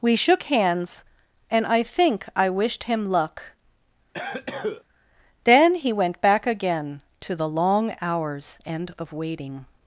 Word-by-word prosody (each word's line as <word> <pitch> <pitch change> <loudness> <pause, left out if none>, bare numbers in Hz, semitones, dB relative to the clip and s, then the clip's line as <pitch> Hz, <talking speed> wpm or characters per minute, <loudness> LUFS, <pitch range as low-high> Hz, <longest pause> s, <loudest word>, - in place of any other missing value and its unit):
We 235 -1 +4
shook 355 +10 +4
hands 180 -10 0 0.5
and 225 0 +2
I 230 0 +3
think 255 - +1
I 190 0 +3
wished 205 +6 -2
him 220 -4 -2
luck. 165 -3 -2 1.9
Then 295 +9 +8
he 275 -9 -2
went 185 -5 -1
back 205 +1 +4
again 170 - -3 0.2
to 185 - -6
the 160 -2 -3
long 190 +7 +1
hours 155 -5 -5
and 170 +2 -7
of 165 -2 -10
waiting. 150 -4 -8
190 Hz, 135 wpm, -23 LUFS, 165-230 Hz, 1.9 s, Then